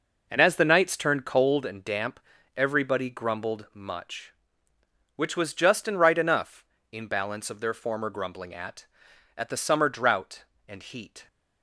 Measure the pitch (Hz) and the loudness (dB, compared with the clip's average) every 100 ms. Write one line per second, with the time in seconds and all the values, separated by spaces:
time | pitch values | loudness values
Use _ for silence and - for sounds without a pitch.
0 | _ _ _ 120 175 170 156 170 - - | _ _ _ 4 4 6 4 4 4 -2
1 | 147 143 - 131 135 143 127 98 98 104 | 0 0 2 2 4 2 -2 -8 -6 -4
2 | 117 - _ _ _ - 139 147 135 131 | -4 -8 _ _ _ -2 0 0 0 -2
3 | 127 127 117 110 110 110 107 104 98 87 | -2 -4 -4 -2 -4 -6 -10 -12 -8 -8
4 | - - - _ _ _ _ _ _ _ | -8 -16 -16 _ _ _ _ _ _ _
5 | _ - 156 - 160 - 175 214 - 196 | _ -6 -4 -2 -4 4 4 4 -2 4
6 | 165 165 165 139 85 - _ _ _ 113 | 4 6 2 0 -2 -16 _ _ _ -12
7 | 110 104 101 104 - 104 113 110 120 110 | -4 -4 -2 -6 -8 -6 -6 -4 -6 -4
8 | 110 101 92 90 90 87 92 - - _ | -4 -6 -8 -8 -12 -10 -12 -14 -20 _
9 | _ - _ - - 127 - 156 147 117 | _ -20 _ -10 -8 -6 0 2 2 2
10 | 123 101 - - _ _ - 98 - 123 | 2 2 -2 -18 _ _ -20 -18 -14 -16
11 | 101 - - _ _ _ | -16 -20 -20 _ _ _